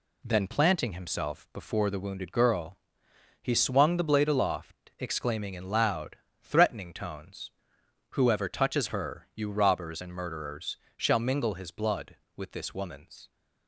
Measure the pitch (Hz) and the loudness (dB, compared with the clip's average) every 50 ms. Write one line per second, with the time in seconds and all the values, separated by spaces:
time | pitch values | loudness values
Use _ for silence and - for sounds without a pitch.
0 | _ _ _ _ - 107 113 107 98 - - - 151 175 190 - - 110 87 90 | _ _ _ _ -2 2 2 2 2 2 2 4 4 4 4 2 0 -4 -4 -6
1 | 90 - - 90 78 73 73 - - _ _ 98 - - - 107 104 101 95 95 | -6 -6 -4 -2 -2 -4 -4 -8 -14 _ _ -12 -8 -2 0 2 2 2 0 -2
2 | 92 98 98 92 95 90 - 120 120 123 107 90 80 82 - _ _ _ _ _ | -4 -4 -4 -4 -6 -4 2 2 4 4 4 0 -4 -8 -12 _ _ _ _ _
3 | _ _ _ _ _ _ _ _ _ - 120 - - - 123 135 143 165 175 175 | _ _ _ _ _ _ _ _ _ -2 0 0 0 4 6 6 6 6 4 0
4 | 165 147 143 143 147 151 147 131 101 87 80 80 - - - _ _ - _ _ | 2 2 4 4 4 4 2 2 2 2 0 -4 -6 -14 -20 _ _ -20 _ _
5 | - - - - - 123 113 107 104 98 92 90 92 92 104 113 113 107 92 80 | -6 -6 -4 -2 0 0 -2 0 -4 -6 -6 -8 -6 -2 2 2 2 2 0 -2
6 | 76 - - _ _ _ _ _ _ - - 156 170 - - 110 92 87 85 - | -6 -10 -12 _ _ _ _ _ _ 0 4 4 4 4 4 -8 -10 -10 -10 -8
7 | 101 90 78 76 76 90 - - - - _ _ _ _ _ _ _ _ _ _ | -8 -8 -8 -10 -14 -18 -16 -16 -16 -16 _ _ _ _ _ _ _ _ _ _
8 | _ _ - 139 127 120 110 95 101 92 - - 135 135 - 147 117 - - 101 | _ _ 0 2 4 4 4 2 0 -4 0 0 0 0 0 -2 -2 -2 -4 -4
9 | 85 73 - 78 - _ _ - 107 104 101 104 101 98 92 80 85 80 80 - | -4 -6 -8 -10 -16 _ _ -6 -6 -2 2 4 4 4 4 4 -2 -8 -8 -8
10 | 87 87 90 90 90 85 80 78 76 73 73 78 - - - _ _ _ _ - | -8 -8 -6 -6 -6 -6 -6 -6 -6 -8 -8 -8 -8 -10 -10 _ _ _ _ -4
11 | - - 131 117 117 127 135 143 127 110 92 87 92 87 _ - 107 110 101 82 | 0 2 2 2 2 0 0 0 0 -2 -2 -4 -8 -10 _ -2 0 0 0 -2
12 | 73 - 82 _ _ _ _ - 95 - - 85 82 - - 95 98 87 76 71 | -6 -12 -16 _ _ _ _ -10 -10 -8 -6 -8 -8 -6 -6 -6 -6 -6 -8 -14
13 | 78 _ - - - _ _ _ _ _ _ _ _ | -16 _ -20 -20 -20 _ _ _ _ _ _ _ _